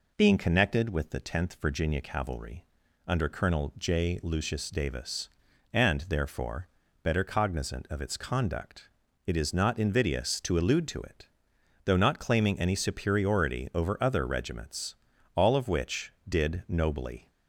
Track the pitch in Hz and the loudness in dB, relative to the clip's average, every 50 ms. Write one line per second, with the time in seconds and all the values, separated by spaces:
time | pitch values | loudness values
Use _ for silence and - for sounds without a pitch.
0 | _ _ _ - 208 208 98 190 - - 85 92 101 - - 117 113 113 95 80 | _ _ _ 6 6 6 6 6 4 4 6 6 6 6 4 0 0 2 0 -2
1 | 73 - - 65 - - - 82 87 90 - _ - 78 71 - 80 78 76 69 | -2 -2 -6 -8 -8 -2 -2 0 0 -2 -4 _ -2 -2 0 0 0 0 0 -2
2 | - - - 76 67 69 62 60 57 55 62 80 _ _ _ _ _ _ _ _ | -4 -4 -6 -6 -4 -4 -6 -8 -8 -12 -14 -14 _ _ _ _ _ _ _ _
3 | _ - 87 82 80 73 - - 104 90 85 76 73 73 - - - - 87 85 | _ -2 0 0 0 -2 0 0 2 2 2 2 0 -4 -6 -6 -2 0 0 2
4 | 85 87 87 - - 85 80 78 76 - - 73 - - - 78 71 69 62 62 | 2 0 -2 -4 -4 -2 -2 -2 -2 -4 -6 -6 -6 -6 -4 -4 -4 -4 -4 -8
5 | - - - - - - _ _ _ _ _ _ _ _ - 107 123 104 78 71 | -8 -8 -8 -8 -8 -10 _ _ _ _ _ _ _ _ 0 0 2 2 0 -2
6 | 73 - 80 73 71 69 - - 64 58 57 76 90 _ _ _ _ _ _ _ | -4 -4 -2 -2 -2 -4 -4 -6 -6 -6 -6 -8 -10 _ _ _ _ _ _ _
7 | _ 82 85 98 95 - - 107 107 101 87 78 67 - 64 62 - - 76 71 | _ -2 0 0 -2 0 0 0 0 0 -2 -4 -4 -4 -8 -10 -8 -8 -8 -8
8 | 71 - - - - - 123 131 127 87 64 - - _ - - - _ _ _ | -6 -8 -8 -10 -6 -4 -2 -2 -2 -2 -4 -6 -10 _ -20 -20 -20 _ _ _
9 | _ _ _ _ _ - 87 82 76 - - 90 98 117 120 - 110 104 95 123 | _ _ _ _ _ -2 -2 0 0 0 0 2 0 0 2 0 0 2 2 2
10 | 123 82 67 62 62 - - - - - 87 82 85 95 139 175 160 - - - | 2 2 0 -2 -4 -4 -6 -6 -2 0 0 2 4 4 4 2 2 -2 -8 -10
11 | - - - _ - _ _ _ _ _ _ _ _ _ _ _ _ - 95 90 | -12 -12 -18 _ -20 _ _ _ _ _ _ _ _ _ _ _ _ 2 4 4
12 | 101 131 165 - - - 120 113 107 104 98 - 87 90 98 - - 107 - - | 4 2 2 -2 0 2 2 4 4 2 2 2 0 0 0 0 -2 -4 -4 -2
13 | - 104 101 104 95 98 107 98 80 65 62 62 65 - - 87 82 87 104 - | -2 0 2 2 2 2 2 2 2 0 0 -4 -8 -4 -2 -2 0 0 0 0
14 | 120 131 131 80 65 62 67 62 60 - 62 58 57 - - - - - - _ | 0 0 0 0 -2 0 -2 -4 -4 -6 -10 -10 -12 -12 -10 -10 -10 -10 -12 _
15 | _ _ _ _ _ _ _ 82 92 110 131 139 127 123 85 73 60 - - - | _ _ _ _ _ _ _ 4 4 4 4 2 0 0 0 0 0 -2 -6 -8
16 | - - _ _ _ - 92 82 76 78 82 87 - - 90 82 78 78 73 67 | -8 -10 _ _ _ 0 2 2 2 2 0 -4 -6 -2 0 2 2 2 0 -2
17 | 64 60 60 62 - _ _ _ _ | -6 -8 -10 -12 -16 _ _ _ _